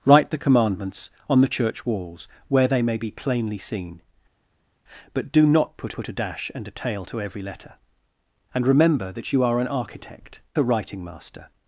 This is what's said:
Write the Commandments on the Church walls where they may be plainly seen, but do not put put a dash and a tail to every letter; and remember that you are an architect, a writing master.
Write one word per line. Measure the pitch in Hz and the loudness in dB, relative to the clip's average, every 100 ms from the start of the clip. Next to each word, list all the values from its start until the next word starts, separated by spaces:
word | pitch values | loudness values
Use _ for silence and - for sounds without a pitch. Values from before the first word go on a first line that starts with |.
Write | - 147 143 | 8 6 6
the | 143 | -2
Commandments | 143 123 110 90 98 - - _ - | 4 4 4 0 -6 -8 -18 _ 2
on | 131 | 4
the | 131 | 4
Church | - 113 - | 2 -2 -2
walls | - 104 87 85 - - _ | -4 -4 -6 -12 -20 -20 _
where | 135 127 | 2 2
they | 131 | 2
may | 117 113 | 0 -2
be | 110 | -6
plainly | - 143 123 110 104 | -6 -4 -2 -4 -6
seen, | - 104 87 85 _ _ _ _ _ _ _ _ _ - - | -8 -8 -8 -14 _ _ _ _ _ _ _ _ _ -20 -8
but | 135 135 | -8 2
do | 156 151 | 4 6
not | 156 - - | 4 0 -6
put | 113 | -10
put | - - | -8 -8
a | |
dash | 104 101 90 - | -6 -6 -6 -10
and | 139 101 | -10 -12
a | |
tail | - 127 101 92 | -8 -6 -6 -6
to | 113 | -8
every | 101 101 | -6 -8
letter; | 98 - - - _ _ _ _ _ _ _ | -10 -12 -18 -20 _ _ _ _ _ _ _
and | 127 123 | -2 4
remember | 135 165 143 95 | 4 4 2 -4
that | 98 - | -10 -2
you | 135 | 0
are | 123 120 | 2 0
an | 127 | -2
architect, | 135 110 - - - - - _ - | -4 -6 -12 -18 -18 -20 -20 _ -2
a | |
writing | 123 113 - 95 | 2 0 -2 -10
master. | 87 82 - 85 80 _ | -12 -14 -16 -18 -20 _